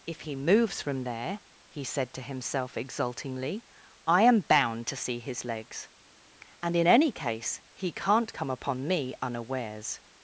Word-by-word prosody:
"If 165 Hz, -1 st, -7 dB
he 150 Hz, -3 st, -6 dB
moves 190 Hz, +9 st, +3 dB
from 135 Hz, -3 st, -3 dB
there," 125 Hz, -, -5 dB, 0.3 s
he 145 Hz, -, -9 dB
said 130 Hz, -1 st, -3 dB
to 130 Hz, -, -8 dB
himself 130 Hz, -1 st, -4 dB
exultingly, 130 Hz, -, -4 dB, 0.4 s
"I 175 Hz, +5 st, +7 dB
am 235 Hz, -3 st, +8 dB
bound 120 Hz, -8 st, +3 dB
to -, -, -1 dB
see 125 Hz, -2 st, -3 dB
his 125 Hz, 0 st, -6 dB
legs. 115 Hz, -2 st, -7 dB, 0.7 s
And 170 Hz, 0 st, 0 dB
in 170 Hz, 0 st, +4 dB
any 280 Hz, -, +8 dB
case 115 Hz, -, -3 dB
he 185 Hz, -2 st, -4 dB
can't 220 Hz, +6 st, +2 dB
come 135 Hz, -, -5 dB
upon 130 Hz, +2 st, -3 dB
me 145 Hz, -9 st, 0 dB
unawares." 120 Hz, -3 st, -5 dB
135 Hz, 160 wpm, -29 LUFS, 125-170 Hz, 0.7 s, am